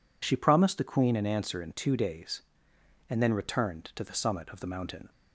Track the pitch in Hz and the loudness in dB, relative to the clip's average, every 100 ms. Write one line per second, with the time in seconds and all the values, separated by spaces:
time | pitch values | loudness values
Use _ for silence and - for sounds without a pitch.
0 | _ _ - 127 - 151 190 - - - | _ _ -2 2 6 6 6 2 -2 2
1 | 123 117 104 107 101 90 82 - 143 123 | 4 4 2 0 -2 -6 -8 -4 -2 0
2 | 101 80 87 - _ _ _ _ _ _ | 0 -4 -10 -12 _ _ _ _ _ _
3 | _ 117 117 104 - - 107 80 - - | _ 0 2 2 0 -2 -2 -4 -14 -10
4 | 107 - 117 92 80 92 92 92 87 90 | -8 -2 -2 -4 -8 -10 -8 -6 -8 -10
5 | - _ _ | -16 _ _